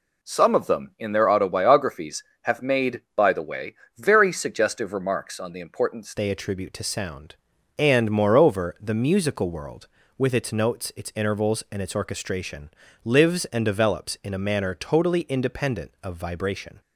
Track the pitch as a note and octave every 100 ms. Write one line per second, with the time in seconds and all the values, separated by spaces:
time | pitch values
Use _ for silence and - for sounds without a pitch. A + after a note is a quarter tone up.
0 | _ _ - - A3 G3 - D#2 C#2 _
1 | A2+ G#2+ G#2 G#2 F#2+ F#2 G2+ C#3+ C3+ -
2 | D2+ - _ _ - A#2 B2+ C3+ C3 A#2+
3 | _ - G2+ F2 D#2 C2+ C#2 _ _ -
4 | A#2 G#3+ F#3+ E3 C3 - G#2+ - G2+ G2
5 | F#2 F2+ - - F#2 F2+ E2 - A#2+ A#2
6 | G2+ - G#2 G2 - F#2 F#2 - - -
7 | F2+ C#2 C#2+ - _ _ _ - D3 B2+
8 | A2 G#2+ G#2 A#2+ D#3+ F#2+ F2 - G#2+ A2
9 | C3 G3+ D3+ - F#2+ E2 C#2+ A#1 - _
10 | _ - C3 B2 - G#2+ A2+ A#2+ - -
11 | - - G#2+ G#2 G#2+ A2 - G2+ F#2+ G#2
12 | - G2+ - F#2+ - D2+ D2 _ - _
13 | A2+ C3 E3 F3 - A#2+ A2 G2+ A2 E2+
14 | - - G#2 F#2+ G2 G#2 F#2+ F#2 - D#3
15 | F3 F3 D#3 C3+ B2 - C#3+ G#2 C#2 _
16 | G2 E2+ F2 F2 F#2+ F#2+ - - _